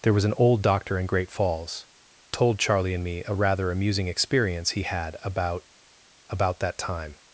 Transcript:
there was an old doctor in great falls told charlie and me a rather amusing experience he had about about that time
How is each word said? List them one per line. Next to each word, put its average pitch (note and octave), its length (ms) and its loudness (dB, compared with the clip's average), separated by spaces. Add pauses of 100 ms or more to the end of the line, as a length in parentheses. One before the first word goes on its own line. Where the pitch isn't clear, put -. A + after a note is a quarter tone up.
there A2+ 100 6
was G2+ 120 4
an G#2 100 2
old A#2+ 280 4
doctor G2 340 2
in F#2 80 -2
great F#2 260 -2
falls E2 540 -4 (460)
told A#2+ 280 2
charlie F#2 340 2
and F2+ 100 -2
me F2 240 -6
a G2+ 80 -2
rather G2 360 2
amusing G2 360 0
experience F2+ 640 0
he G2 120 -2
had E2 400 -6
about F2+ 420 -4 (640)
about F#2 320 0
that F2+ 180 -4
time D#2+ 380 -8 (180)